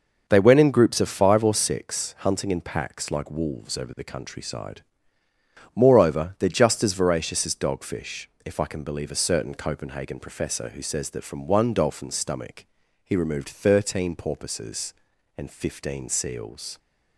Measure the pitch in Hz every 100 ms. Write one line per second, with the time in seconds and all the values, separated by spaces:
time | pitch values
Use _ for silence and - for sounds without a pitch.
0 | _ _ _ 101 107 135 151 123 113 -
1 | 95 - 95 107 110 104 - 76 - -
2 | - - 98 98 101 87 - 82 67 -
3 | - 73 71 76 80 62 53 - 62 60
4 | - 65 58 - - 57 50 - _ _
5 | _ _ _ _ _ - - - 131 120
6 | 82 76 85 - 95 - 117 - 110 92
7 | 90 82 - 85 85 - 76 67 - 58
8 | - - - _ - - 76 80 71 73
9 | 73 - - 85 65 71 78 76 71 67
10 | 67 67 76 - 76 - 58 71 - 78
11 | 67 - - 71 69 101 120 95 76 -
12 | 64 - - 67 58 - _ _ _ _
13 | _ 98 78 73 - - 104 101 - 98
14 | 90 80 80 73 - - 55 - - _
15 | _ _ _ - 71 - 85 - 73 69
16 | 64 - 69 60 53 - - - _ _
17 | _